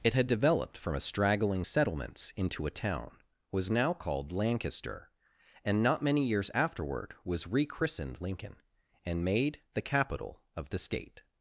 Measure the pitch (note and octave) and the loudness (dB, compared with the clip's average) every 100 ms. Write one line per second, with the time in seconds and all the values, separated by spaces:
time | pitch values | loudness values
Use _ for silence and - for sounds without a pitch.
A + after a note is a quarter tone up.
0 | A#2 A#2+ A#2+ A2+ C#3 C#3+ C2 - - C#2+ | 4 2 2 4 4 2 -2 -6 -2 -2
1 | - - G2+ G2+ G#2 F#2+ F2 D3 C3+ D2+ | -2 2 2 4 2 2 2 2 2 0
2 | A#1+ - - - F2+ - D2+ - G#2+ D2 | -6 -6 -6 -2 -2 0 -4 -2 -2 -4
3 | A1+ - _ _ _ F#2+ F#2 A2+ C#3+ F3 | -6 -16 _ _ _ -4 2 2 2 0
4 | E2+ C#2 C#2+ F2+ A2 A#2+ C#2+ - - F2+ | -2 -2 -2 0 0 0 -2 -4 -6 -10
5 | - _ _ _ _ - - G#2 A#2 D#3 | -14 _ _ _ _ -6 0 4 4 2
6 | D3 D3 C3 G#2 G2 A#2 D#3+ - D2 B1+ | 2 2 2 0 0 0 -2 -2 -4 -4
7 | G1+ - - E2+ E2+ A#2+ D3 - B2 - | -6 -10 -2 -2 0 0 0 -2 -2 -2
8 | C#2 B1+ F#2 F#2 - - _ _ _ _ | -6 -6 -6 -6 -10 -16 _ _ _ _
9 | - E2+ F2+ G#2+ C#3+ D3+ _ - - C#3+ | -4 0 2 2 0 -4 _ -6 -2 -2
10 | C#3 D2+ G1+ - _ - - F#2 - - | 0 -4 -8 -12 _ -10 -6 -2 -2 -4
11 | - - _ _ | -8 -20 _ _